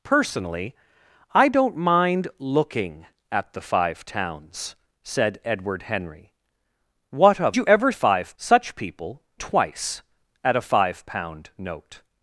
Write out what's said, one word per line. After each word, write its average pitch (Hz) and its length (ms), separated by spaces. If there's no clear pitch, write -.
"Personally, 98 720
I 254 140
don't 262 300
mind 175 500
looking 123 640
at 104 220
the 92 80
Five 87 420
Towns," 82 720
said 107 420
Edward 98 380
Henry. 87 500
"What 185 300
of 117 160
you 254 100
ever 214 240
five 98 460
such - 380
people 95 480
twice - 680
at 127 140
a 120 40
five 95 440
pound 82 520
note?" 87 440